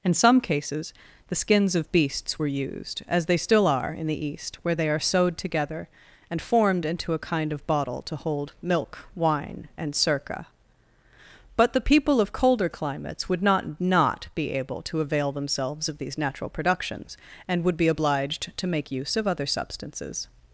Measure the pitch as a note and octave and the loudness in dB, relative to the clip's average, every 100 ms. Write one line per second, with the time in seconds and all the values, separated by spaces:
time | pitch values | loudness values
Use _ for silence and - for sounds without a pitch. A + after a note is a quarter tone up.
0 | F#3 E3 A#3 B3+ - D3 - D3+ D#3+ - | 2 4 6 6 4 -4 -2 -8 -8 -16
1 | - - _ - - G#3 G3+ F3 D3+ F3 | -20 -20 _ -6 2 4 4 0 2 2
2 | C#3 - - - D3 C#3 C3 - - - | 2 -2 -8 -4 -2 -2 -4 -6 -10 -12
3 | - F3 D#3+ F3 - A3 F#3 C3 - - | -2 -2 2 0 4 4 6 2 -2 -4
4 | D#3+ D#3 D3 - - - E3+ E3 D#3 D3+ | -4 -2 -4 -6 -12 -6 -2 0 0 0
5 | - F#3 F3+ E3+ - D#3+ D3 D#3+ E3+ _ | 0 2 2 0 -4 -2 -2 -6 -10 _
6 | - _ _ E3 - A#3 G#3 F#3 D#3 E3+ | -20 _ _ -8 2 4 4 2 0 -4
7 | - D#3+ - E3 D#3 D3+ - D3+ C#3 B2 | -2 -4 -2 -2 -2 -4 0 0 0 -6
8 | - D3 D#3+ C#3+ D3 _ F3 F3 - - | -8 -6 -4 -4 -6 _ 0 0 -2 -14
9 | - - E3 D3 - - - - D#3 D3 | -16 0 2 2 -4 -12 -14 -8 -6 0
10 | E3 C#3+ - - - _ _ _ _ _ | 0 0 -4 -10 -10 _ _ _ _ _
11 | _ - - - - - A#3 C4 - D4 | _ -20 -20 -20 -6 2 4 4 6 6
12 | D4+ C4+ G3 - B3+ B3 F3 - D3 D3 | 6 2 2 2 4 4 0 -2 -6 -6
13 | C#3 - - F3+ G3+ F#3+ - D#3 F3+ F3+ | -8 -10 -4 0 2 2 0 -2 2 4
14 | C3+ - - - C#3+ C3+ C3 - - D#3+ | 4 0 -8 -6 -4 -4 -4 -8 -4 -4
15 | D3 D3+ C#3+ C#3+ C#3+ - C3 D3+ D#3 D3 | 0 0 0 -2 -4 -4 -4 -4 -8 -6
16 | C#3+ C#3+ C#3+ - - - E3 F3+ - - | -8 -4 -4 -4 -8 -2 0 0 -4 -10
17 | - - - - - F3 E3+ E3 D#3+ D#3 | -12 -18 -20 -18 -4 0 0 2 2 4
18 | D3+ C#3 C#3 - - - F#3 D#3+ - C3 | 2 0 -2 -6 -8 -6 -2 -2 -2 -6
19 | C#3 A3 G#3 E3+ C#3+ - - - - - | -2 -2 -2 -2 -2 -4 -6 -10 -10 -10
20 | C#2+ - - - _ | -8 -8 -10 -16 _